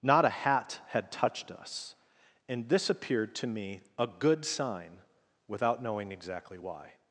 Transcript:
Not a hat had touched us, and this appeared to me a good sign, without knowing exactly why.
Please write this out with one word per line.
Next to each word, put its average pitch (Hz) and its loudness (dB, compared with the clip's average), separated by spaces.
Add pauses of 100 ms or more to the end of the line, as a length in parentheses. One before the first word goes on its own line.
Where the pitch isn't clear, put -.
Not 143 8
a 123 6
hat - 0
had 104 -2
touched - 0
us, - -14 (520)
and 120 -4
this 185 4
appeared 110 0
to 131 -4
me 101 -6 (160)
a 120 0
good 147 2
sign, 95 -6 (480)
without 117 0
knowing 104 -4
exactly 92 -10
why. 82 -12 (140)